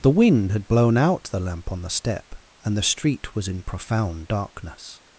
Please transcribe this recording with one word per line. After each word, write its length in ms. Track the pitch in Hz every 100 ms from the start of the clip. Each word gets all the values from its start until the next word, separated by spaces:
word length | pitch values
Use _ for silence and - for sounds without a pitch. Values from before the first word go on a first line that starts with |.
The 80 | 131
wind 420 | 165 233 131 95
had 160 | 104 98
blown 300 | 117 117 117
out 280 | 156 180
the 140 | - 95
lamp 320 | 90 85 -
on 120 | 92
the 60 | 87
step, 460 | - 117 101 - - _ _
and 140 | 110 104
the 40 |
street 540 | 98 - 151 123 - 107
was 140 | 95
in 140 | 92
profound 640 | - 90 - 110 101 80 80
darkness. 760 | 107 101 - 82 - - - _